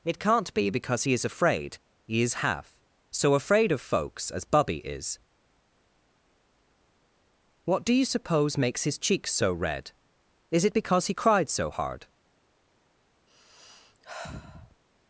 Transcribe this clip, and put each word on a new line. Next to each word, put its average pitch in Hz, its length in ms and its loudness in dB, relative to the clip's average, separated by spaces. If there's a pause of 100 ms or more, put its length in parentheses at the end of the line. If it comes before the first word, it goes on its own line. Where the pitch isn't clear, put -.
It 165 140 -2
can't 214 340 2
be 101 160 2
because 120 340 -2
he 135 120 2
is 120 100 0
afraid; 113 540 0 (280)
he 113 160 0
is 120 120 2
half - 460 -4 (320)
so 143 220 2
afraid 202 380 4
of 127 100 0
folks - 480 -4
as 90 140 -6
Bubby 143 340 2
is. 69 400 -8 (2500)
What 170 200 0
do 233 100 2
you 254 120 4
suppose 147 520 0
makes 127 260 0
his 147 140 -2
cheeks - 340 0
so 98 200 2
red? 82 400 -4 (600)
Is 165 120 2
it 208 120 0
because 185 320 0
he 190 80 -4
cried 202 360 2
so 80 200 -2
hard 67 360 -8 (3000)